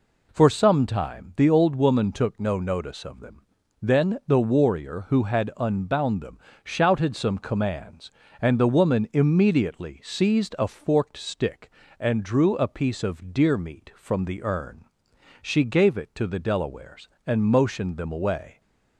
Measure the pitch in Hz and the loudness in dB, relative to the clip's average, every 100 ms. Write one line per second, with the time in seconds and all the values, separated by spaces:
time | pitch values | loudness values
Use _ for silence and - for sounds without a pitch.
0 | _ _ _ - 151 - 214 165 123 107 | _ _ _ 4 4 6 2 4 0 -2
1 | 87 123 92 90 143 160 165 135 139 127 | -4 -10 -12 2 4 4 2 2 2 2
2 | 104 - 113 - 104 98 92 92 76 - | 0 0 -4 -2 -4 -2 -2 -4 -6 -14
3 | 67 64 - - _ _ _ _ 107 131 | -16 -16 -20 -20 _ _ _ _ 0 2
4 | 180 226 - 135 113 135 139 85 73 85 | 2 -4 0 2 2 2 2 0 -6 -12
5 | 98 135 107 117 110 - 113 101 95 139 | -2 0 0 -2 -2 -4 -2 -2 -2 -2
6 | 135 101 67 - - - - - 165 190 | -2 -4 -6 -18 -20 -20 -12 0 2 2
7 | 156 - 113 98 - 104 104 78 - 85 | 0 -2 -4 -4 -4 -2 -2 -4 -12 -20
8 | - _ _ - 120 120 120 135 180 120 | -20 _ _ -4 0 2 4 4 4 2
9 | 107 147 147 170 208 156 92 - 85 69 | 0 2 4 4 4 2 0 -4 -14 -14
10 | - - 196 220 208 - 110 - - 151 | -14 -2 0 0 -2 -4 -6 -4 0 0
11 | - - - - 120 - - _ - _ | 0 -10 -14 -4 -4 -4 -20 _ -20 _
12 | 117 113 92 123 175 - 127 - 135 117 | -2 -2 0 2 2 2 -4 -2 -4 -2
13 | 101 82 92 107 156 123 82 71 - _ | -6 -6 -6 2 2 2 -4 -12 -20 _
14 | - 98 92 92 110 90 73 - - _ | -4 -2 -2 -4 -4 -6 -6 -18 -20 _
15 | _ _ _ - - 151 123 156 196 156 | _ _ _ -18 -2 -2 0 2 2 0
16 | - - 104 92 87 101 76 64 - - | -10 -6 -4 -4 -2 -2 -2 -8 -18 -20
17 | - _ - 113 107 127 135 - 95 82 | -20 _ -4 0 4 4 2 -2 -6 -6
18 | 82 80 101 85 - _ _ _ _ | -8 -4 -2 -4 -8 _ _ _ _